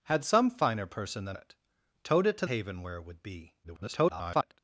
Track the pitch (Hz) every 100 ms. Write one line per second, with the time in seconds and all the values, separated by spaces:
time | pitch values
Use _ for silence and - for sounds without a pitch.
0 | - 156 - 220 247 247 139 110 95 -
1 | 98 - 98 95 _ - _ _ _ _
2 | - 160 202 208 175 117 98 90 90 87
3 | 82 82 104 90 82 _ 85 85 - -
4 | 170 - 87 117 - _